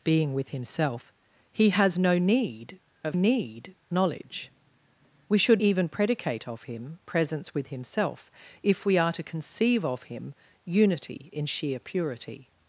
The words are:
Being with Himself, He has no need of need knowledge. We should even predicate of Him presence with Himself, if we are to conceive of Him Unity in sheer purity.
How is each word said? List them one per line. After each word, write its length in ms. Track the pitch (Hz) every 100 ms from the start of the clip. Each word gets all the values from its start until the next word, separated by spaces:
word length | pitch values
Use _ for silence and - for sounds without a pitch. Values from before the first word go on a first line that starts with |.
Being 300 | - 160 151
with 160 | 135 135
Himself, 640 | 135 120 - 151 120 - _ _ _ _
He 180 | - 220
has 300 | 196 196 180
no 180 | 185 180
need 640 | 180 247 226 110 117 185 _ _
of 120 | 156
need 640 | 175 196 254 123 113 123 _ _
knowledge. 600 | 175 185 - - - - _ _ _ _ _ _ _ _
We 120 | 202
should 240 | - 220
even 300 | 208 185 170
predicate 580 | - 208 233 151 117 -
of 160 | 113
Him 340 | - 113 127 165
presence 480 | - 170 156 156 -
with 140 | 147 131
Himself, 640 | 131 127 - 175 120 - - - -
if 200 | 202 190
we 140 | 202 185
are 160 | 165
to 100 | 165
conceive 600 | - 160 - - 233 240
of 180 | 151 127
Him 320 | - 117 135 - _ _
Unity 640 | - 185 208 165 - - 135
in 140 | 151 147
sheer 340 | - 147 127
purity. 680 | - 185 160 117 - 117 131 _